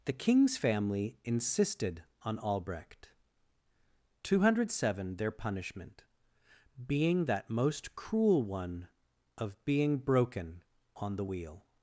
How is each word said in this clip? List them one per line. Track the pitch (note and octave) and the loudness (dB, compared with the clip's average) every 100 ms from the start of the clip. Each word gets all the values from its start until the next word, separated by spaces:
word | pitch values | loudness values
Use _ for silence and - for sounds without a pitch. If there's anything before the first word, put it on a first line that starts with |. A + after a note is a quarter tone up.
The | - | -6
King's | C3 - B3+ C4+ - | -2 4 6 4 4
family | B2+ G#2+ G2+ G2+ G#2 - | 2 2 2 0 -2 -6
insisted | - A#2 - - G3+ - G2 E2 - _ | -2 -2 0 0 0 0 -4 -4 -16 _
on | A2 A2 | -8 -6
Albrecht. | G#2+ G2+ F2+ E2 - - - _ _ _ _ _ _ _ _ _ _ _ | -2 -2 -4 -8 -10 -20 -20 _ _ _ _ _ _ _ _ _ _ _
Two | - G3 | 0 4
hundred | G#3+ A3+ A#3 | 4 4 -2
seven | - A2+ G2 F#2 F2+ | 0 0 -2 -6 -2
their | G#2+ | -4
punishment | - A2 G2 F#2 F#2+ E2+ - _ _ _ _ _ - _ - B2 | -2 -4 -4 -6 -12 -14 -18 _ _ _ _ _ -20 _ -16 -2
being | C#3+ D#3+ F3+ | 2 2 2
that | D3 G2+ - | 2 -2 0
most | A2+ C3+ D3+ - | 0 2 0 -10
cruel | - - A3 A3 E3+ | -14 -2 2 4 4
one | G#2+ F#2+ F2+ F2 F2+ _ _ _ _ - | 2 -4 -4 -8 -12 _ _ _ _ -6
of | A2 - | -6 -4
being | - C#3+ D3 C#3+ | -2 2 2 0
broken | B2+ C3 B2 G2+ E2+ F2 _ _ _ | 4 4 4 -2 -8 -12 _ _ _
on | - G#2 G2 | -8 -6 -4
the | |
wheel. | G2 F#2 E2 D#2 _ _ | -4 -4 -8 -14 _ _